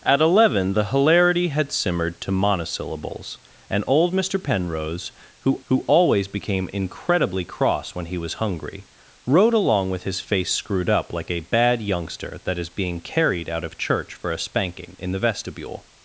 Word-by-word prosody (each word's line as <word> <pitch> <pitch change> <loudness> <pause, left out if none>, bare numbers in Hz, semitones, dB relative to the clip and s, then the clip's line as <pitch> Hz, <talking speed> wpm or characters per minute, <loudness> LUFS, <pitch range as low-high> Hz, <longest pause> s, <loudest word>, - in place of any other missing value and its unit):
At 140 - +5
eleven 160 - +5
the 105 +1 +2
hilarity 175 +7 +4
had 150 -1 -1
simmered 85 -3 -1
to - - -4
monosyllables, 95 -4 -2 0.3
and 100 +1 0
old 165 +7 +3
Mister 190 +1 0
Penrose, 85 - -3 0.3
who 135 - +1
who 130 - +1
always 105 - +5
became 100 -2 -3
incredibly 95 - 0
cross - - -1
when 90 -1 -6
he 90 +1 -5
was 85 +4 -6
hungry, 95 -7 -5 0.4
rode 190 - +5
along 105 - +3
with 90 -1 -5
his 95 -1 -3
face 95 -3 -1
screwed 95 -4 0
up - - +1
like - - -6
a 85 -2 -3
bad 120 +4 +3
youngster 95 -6 -5
that 90 - -3
is 85 -1 -5
being 90 -2 -4
carried 90 - 0
out 85 0 -4
of 80 0 -9
church - - -2
for - - -4
a - - -4
spanking 90 -2 -4
in 90 -1 -5
the 95 - -3
vestibule. 115 -2 -4
95 Hz, 170 wpm, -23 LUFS, 90-140 Hz, 0.4 s, At